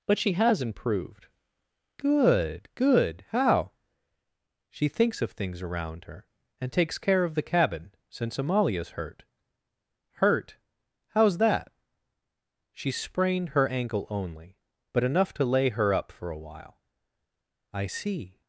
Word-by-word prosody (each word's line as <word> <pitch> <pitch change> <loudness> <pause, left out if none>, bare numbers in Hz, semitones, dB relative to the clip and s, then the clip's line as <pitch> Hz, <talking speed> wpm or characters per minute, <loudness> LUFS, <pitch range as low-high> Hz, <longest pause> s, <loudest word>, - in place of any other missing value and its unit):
"But 205 - +3
she 210 -3 +1
has 220 - +3
improved." 110 -5 -4 0.7
"Good, 295 - +2
good. 260 -1 +3
How?" 255 +3 +3 1.0
"She 150 - -1
thinks 230 - +1
of 115 - -1
things 90 -3 -6
around 85 -2 -6
her - - -16 0.3
and 130 0 -4
takes 170 0 +1
care 190 -2 +3
of 160 -3 -4
the 155 - 0
cabin 100 - +1 0.2
since 115 +2 -6
Amalia's 135 - +1
hurt." - - -9 0.9
"Hurt? - - +1 0.5
How's 215 -5 +4
that?" 225 0 +2 1.0
"She - - -4
sprained 185 - -1
her 140 -2 +4
ankle 120 -5 -3
only, 90 -2 -7 0.3
but 120 - +2
enough 185 +9 +2
to 140 - +1
lay 130 +1 +3
her 105 -2 +2
up - - -1
for 90 -1 -9
a 80 - -9
while." 80 +1 -16 0.9
"I 100 0 -3
see. 100 - -6
135 Hz, 135 wpm, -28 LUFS, -, 1.0 s, How's